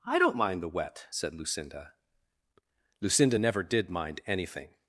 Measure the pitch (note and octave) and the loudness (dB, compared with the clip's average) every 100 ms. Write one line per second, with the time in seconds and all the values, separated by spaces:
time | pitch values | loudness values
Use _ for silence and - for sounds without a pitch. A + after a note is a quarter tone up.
0 | A#3+ D#4+ F4 A#2 G2+ F2+ E2+ E2+ D2 - | 0 2 2 2 -2 -2 -4 -4 -6 -10
1 | - - D#2+ D#2+ D#2 - D2 C#2+ C#2+ _ | -12 -6 -6 -6 -8 -8 -8 -12 -16 _
2 | _ _ _ _ _ _ _ _ _ _ | _ _ _ _ _ _ _ _ _ _
3 | G2+ - C3+ A2+ A#2 G2+ E2+ A2+ F2+ F2 | 0 6 6 6 2 0 2 0 2 -4
4 | D#2 D2+ - G2 F2 D2 C#2 _ | -4 -8 -4 -2 -2 -8 -14 _